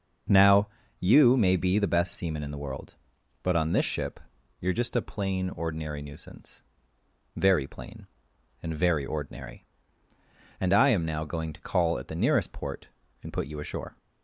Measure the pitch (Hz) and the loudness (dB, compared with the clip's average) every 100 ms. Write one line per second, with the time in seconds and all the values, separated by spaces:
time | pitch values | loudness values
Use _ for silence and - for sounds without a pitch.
0 | _ _ - 98 101 101 107 _ _ _ | _ _ 4 6 8 6 2 _ _ _
1 | 92 135 123 131 92 92 90 101 95 85 | 4 6 6 4 4 2 2 2 2 0
2 | 90 - 85 78 73 71 71 67 - - | 0 -2 -2 -4 -4 -6 -6 -6 -10 -20
3 | _ _ _ _ 95 82 78 104 - - | _ _ _ _ 0 0 2 0 0 -4
4 | 69 - - _ _ _ 90 90 120 120 | -4 -6 -20 _ _ _ -2 0 0 -2
5 | - - 98 92 92 80 82 80 78 73 | -4 -4 -2 -2 -2 -2 -4 -2 -4 -4
6 | 73 73 - - - - _ _ _ _ | -8 -10 -12 -14 -16 -18 _ _ _ _
7 | _ _ _ - 95 85 67 - - - | _ _ _ 0 2 2 0 -8 -10 -12
8 | - _ _ _ _ _ 82 80 90 80 | -16 _ _ _ _ _ -6 0 2 2
9 | 67 76 71 73 62 - _ _ _ _ | 0 -4 -4 -8 -10 -12 _ _ _ _
10 | _ _ _ _ - - 92 98 135 101 | _ _ _ _ -20 -4 0 4 4 2
11 | 80 78 76 82 80 78 - 92 85 67 | 0 -2 -4 -4 -4 -8 -2 0 0 -2
12 | 65 82 120 135 - - 71 - - _ | -4 -2 0 0 -2 -8 -6 -8 -12 _
13 | _ _ 82 - 71 76 76 80 - _ | _ _ -6 -4 -4 -6 -6 -6 -8 _
14 | _ _ | _ _